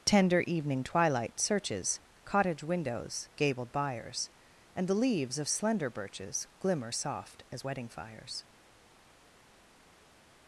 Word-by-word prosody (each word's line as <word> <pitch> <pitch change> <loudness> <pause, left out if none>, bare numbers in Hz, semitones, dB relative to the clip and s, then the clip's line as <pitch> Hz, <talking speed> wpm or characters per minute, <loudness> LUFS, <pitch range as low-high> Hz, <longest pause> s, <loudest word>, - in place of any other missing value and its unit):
Tender 185 -4 +8
evening 145 -7 -1
twilight 140 -7 +2
searches 205 -1 +2 0.3
Cottage 180 -7 +2
windows, 150 -8 -3
gabled 125 -5 +1
byres, 140 -5 -2 0.5
And 180 +1 -1
the 195 - +3
leaves 185 - +2
of 150 -2 -3
slender 215 0 +2
birches - - -5
Glimmer 170 - 0
soft 120 - -4
as 125 - -9
wedding 135 -3 -6
fires. 110 -1 -10
150 Hz, 110 wpm, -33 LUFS, 130-185 Hz, 0.5 s, Tender